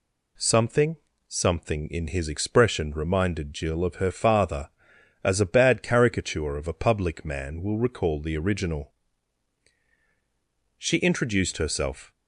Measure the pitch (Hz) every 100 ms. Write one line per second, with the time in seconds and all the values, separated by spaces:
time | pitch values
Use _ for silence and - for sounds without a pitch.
0 | _ _ _ _ - 117 117 - 151 160
1 | _ _ _ - 104 82 - 78 78 85
2 | 80 92 78 73 - 123 117 - 78 73
3 | 78 95 92 80 73 73 82 80 90 -
4 | 95 - 113 110 92 71 71 _ _ -
5 | _ _ - 98 104 127 131 113 - 120
6 | 120 98 - 82 73 71 78 - 117 107
7 | 87 80 78 69 67 82 98 107 123 -
8 | 87 76 78 78 87 101 90 78 69 _
9 | _ _ _ _ _ _ _ _ _ _
10 | _ _ _ _ _ _ _ _ - -
11 | 175 175 127 98 90 - 80 - 69 65
12 | - _